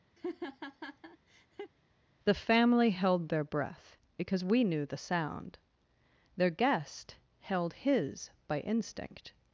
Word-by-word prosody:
The 205 Hz, -, +5 dB
family 235 Hz, +2 st, +5 dB
held 180 Hz, -3 st, +1 dB
their 155 Hz, -2 st, 0 dB
breath, 145 Hz, -1 st, -6 dB, 0.2 s
because 185 Hz, +2 st, -2 dB
we 230 Hz, +6 st, +4 dB
knew 160 Hz, -9 st, 0 dB
the 135 Hz, 0 st, -8 dB
sound, 165 Hz, -1 st, -4 dB, 0.8 s
their 180 Hz, 0 st, +3 dB
guest 190 Hz, -, -1 dB, 0.3 s
held 175 Hz, -3 st, -2 dB
his 255 Hz, -, -1 dB, 0.2 s
by 150 Hz, -1 st, -2 dB
instinct. 220 Hz, +4 st, -5 dB
180 Hz, 100 wpm, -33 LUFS, 160-225 Hz, 0.8 s, The